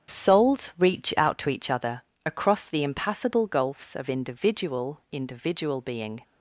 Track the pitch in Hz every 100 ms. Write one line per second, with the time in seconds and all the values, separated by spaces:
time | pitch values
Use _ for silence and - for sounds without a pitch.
0 | - - - 196 247 277 - - 185 175
1 | - - 156 - 147 127 - 127 120 123
2 | _ _ 156 - 196 202 - 156 143 139
3 | - 202 247 233 214 143 131 139 - -
4 | 131 131 127 123 208 220 175 127 127 147
5 | _ 143 131 120 165 170 156 135 127 117
6 | 110 110 _ _